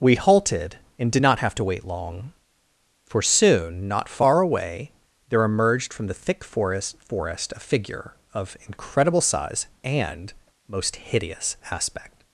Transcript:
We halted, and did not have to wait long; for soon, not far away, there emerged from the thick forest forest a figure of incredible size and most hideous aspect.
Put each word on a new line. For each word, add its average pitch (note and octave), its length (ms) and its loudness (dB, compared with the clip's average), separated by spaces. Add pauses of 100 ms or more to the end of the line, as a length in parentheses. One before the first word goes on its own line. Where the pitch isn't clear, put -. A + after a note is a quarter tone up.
We B2+ 140 6
halted, A#2+ 600 2 (200)
and A#2+ 140 0
did B2+ 100 2
not C3 200 4
have G#2+ 160 -2
to A#2 80 -2
wait F#2 200 -2
long; F2 480 -8 (720)
for - 180 0
soon, F#2 680 2
not G2+ 180 -2
far C#3 320 4
away, G#2 520 -2 (360)
there A2+ 160 4
emerged A2+ 480 2
from G#2 160 -8
the F#2+ 60 -6
thick - 280 -4
forest G2 640 -4
forest E2+ 500 -6
a A2+ 60 -12
figure - 540 -4 (200)
of G2 220 -8 (100)
incredible D#3+ 540 0
size - 480 -4 (160)
and G2 480 -4 (380)
most G2 260 -6
hideous - 600 -6 (120)
aspect. - 640 -10